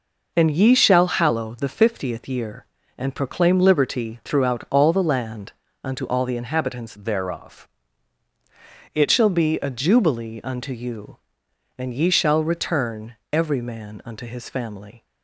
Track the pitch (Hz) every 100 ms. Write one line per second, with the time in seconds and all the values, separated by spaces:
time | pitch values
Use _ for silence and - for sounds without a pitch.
0 | _ _ _ - 160 151 220 254 - 175
1 | 180 - 160 113 110 117 139 - 226 -
2 | 131 113 - 127 113 110 _ _ _ -
3 | 135 - 135 - 175 185 185 160 131 127
4 | 113 117 - 143 127 120 - 139 151 175
5 | 170 131 113 110 98 _ _ _ 127 131
6 | 131 127 127 120 117 160 135 123 113 104
7 | 104 101 92 80 - - - _ _ _
8 | _ _ _ _ _ _ - - - 151
9 | 143 - 220 170 156 160 139 120 143 240
10 | 185 117 113 113 - 123 135 120 123 113
11 | - - _ _ _ _ _ - 127 120
12 | 175 - 156 156 156 170 - 156 120 110
13 | 110 117 _ 156 160 135 120 117 104 104
14 | 117 110 117 123 - 135 117 101 104 113
15 | _ _